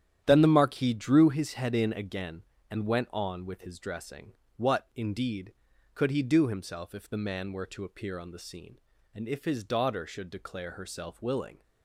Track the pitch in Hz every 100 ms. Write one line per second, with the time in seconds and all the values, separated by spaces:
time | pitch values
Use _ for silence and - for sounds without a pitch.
0 | _ _ - 143 156 156 139 - 127 110
1 | 113 143 160 139 147 - 127 120 110 104
2 | 98 101 90 82 - _ _ 107 104 117
3 | 123 104 98 90 92 92 92 87 98 85
4 | - 73 - _ _ - 123 127 _ -
5 | 110 101 127 101 92 _ _ _ _ -
6 | 139 143 127 156 139 101 - 85 87 101
7 | - 107 101 92 98 95 95 - 95 -
8 | 101 90 87 87 - 90 80 - _ _
9 | _ 104 113 139 170 131 101 117 131 104
10 | 80 - 90 95 - 95 87 92 92 -
11 | 85 - 113 131 62 - _ _